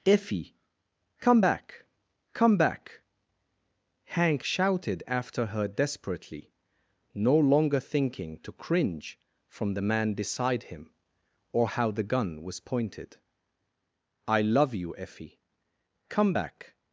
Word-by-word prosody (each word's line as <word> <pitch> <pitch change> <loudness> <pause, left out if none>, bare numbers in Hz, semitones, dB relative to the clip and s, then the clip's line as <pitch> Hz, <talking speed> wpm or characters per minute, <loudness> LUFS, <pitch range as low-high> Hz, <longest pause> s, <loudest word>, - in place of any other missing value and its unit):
"Effie, 200 +1 +2 0.6
come 245 -4 +6
back! 185 - 0 0.5
Come 230 -3 +5
back!" 160 - 0 1.0
Hank 165 -6 +1
shouted 185 -1 0
after 125 -1 -2
her 105 -1 -2
desperately, 100 - -5 0.6
no 120 +8 +3
longer 145 -1 +4
thinking 125 - -3
to - - -13
cringe 155 - -2 0.3
from 100 -1 -4
the 100 - -4
man 110 +1 +1
beside 125 +4 -2
him, - - -15 0.6
or 120 0 +2
how 115 +1 0
the 110 +1 -2
gun 100 -8 -2
was 90 +1 -8
pointed. 120 -6 -6 1.1
"I 110 -1 +4
love 125 +4 +3
you, 90 -4 -6
Effie. - - -14 0.7
Come 210 -2 +3
back!" - - -5
125 Hz, 115 wpm, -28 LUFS, 105-155 Hz, 1.1 s, come